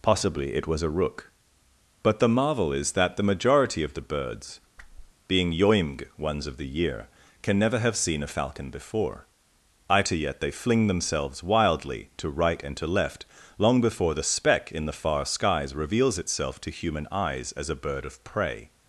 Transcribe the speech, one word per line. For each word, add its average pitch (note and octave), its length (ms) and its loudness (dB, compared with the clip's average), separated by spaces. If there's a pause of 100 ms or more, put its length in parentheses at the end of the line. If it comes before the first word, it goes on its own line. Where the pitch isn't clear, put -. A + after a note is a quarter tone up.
Possibly D2+ 520 2
it D2+ 140 0
was D#2 140 0
a E2 80 0
rook. - 420 -2 (720)
But A2 160 4
the B2 80 6
marvel A#2+ 460 2
is C#2+ 200 -2
that F2+ 240 2
the G2+ 60 0
majority G#2+ 600 2
of C#2+ 100 -4
the - 80 -8
birds, C2 580 -8 (680)
being F2+ 240 2
yoimg F2 560 2 (100)
ones D2 280 -4
of C2+ 120 -10
the C#2+ 80 -8
year, C2+ 420 -4 (340)
can G2+ 180 2
never A2+ 180 2
have A2 180 0
seen D2+ 280 -2
a C#2 40 -8
falcon C#2 420 -6
before; - 580 -6 (600)
either G2 280 4
yet D2 240 -2
they D2 100 -2
fling A2+ 380 2
themselves D#2 560 -2
wildly D#2 760 2
to E2 120 -4
right E2+ 340 0
and C#2+ 140 -8
to D#2+ 80 -6
left E2+ 400 -2 (320)
long A#2+ 220 6
before G2 340 2
the D2 100 -4
speck - 480 0
in D#2 140 -6
the D2+ 60 -4
far D2 340 -2
skies D2 480 0
reveals F#2+ 440 0
itself C#2+ 420 -6
to - 100 -8
human D2+ 420 -6
eyes D2 400 -4
as D2 180 -8
a D2+ 60 -2
bird C#2 300 -6
of - 180 -14
prey." B1+ 460 -4 (200)